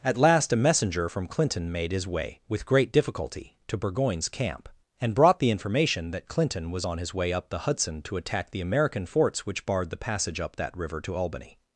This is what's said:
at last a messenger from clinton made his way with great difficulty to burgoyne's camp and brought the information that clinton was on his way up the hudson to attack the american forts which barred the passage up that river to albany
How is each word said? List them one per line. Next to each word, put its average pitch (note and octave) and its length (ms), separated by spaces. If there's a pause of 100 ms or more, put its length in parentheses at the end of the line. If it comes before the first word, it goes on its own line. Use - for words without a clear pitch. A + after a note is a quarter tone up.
at C3 140
last D#3 340
a B2 40
messenger G#2 540
from F#2 200
clinton F2 460
made E2+ 180
his F#2 160
way E2 400
with G#2+ 180
great C3 280
difficulty - 760
to A2+ 100
burgoyne's G2 520
camp - 400 (320)
and A2+ 140
brought D#3+ 260
the B2 100
information G2+ 640
that F2+ 160
clinton E2+ 420
was F2+ 160
on E2+ 140
his F2 160
way F2+ 180
up F2+ 160
the F2 160
hudson E2+ 380
to G2 140
attack F2+ 340
the F#2 100
american G2+ 460
forts - 400
which - 180
barred F#2 240
the - 80
passage G2 420
up D#2+ 180
that F2 200
river D#2+ 240
to F#2 140
albany E2+ 420 (180)